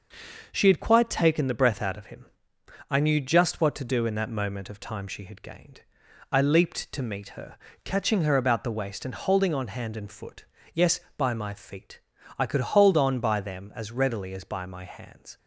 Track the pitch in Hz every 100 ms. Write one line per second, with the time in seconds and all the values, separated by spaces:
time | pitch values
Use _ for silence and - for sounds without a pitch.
0 | _ - - - - - 196 180 - 226
1 | 233 - 165 156 131 120 127 107 101 98
2 | - - - _ _ _ - - - 143
3 | 151 151 131 170 - - 156 - 120 123
4 | 117 107 110 110 101 98 95 101 - 107
5 | 98 - 92 95 - - - - _ _
6 | _ - - 135 139 165 175 - - -
7 | 123 101 101 - 110 - - - - 196
8 | - 208 151 139 123 117 127 107 98 -
9 | 135 - - 196 190 147 117 113 113 110
10 | 101 - - - - _ - 165 170 -
11 | _ - 131 117 104 101 - 98 _ -
12 | _ _ - - 131 139 120 202 202 160
13 | 135 131 113 107 98 92 98 117 107 117
14 | 135 113 95 95 - 98 92 92 92 -
15 | 95 - - -